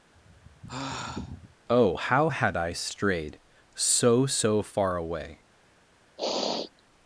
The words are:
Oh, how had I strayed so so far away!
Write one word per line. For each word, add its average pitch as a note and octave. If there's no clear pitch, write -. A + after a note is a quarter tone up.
Oh, A2+
how D3
had A2
I E2+
strayed E2+
so B2
so G#2+
far F#2
away! D#2+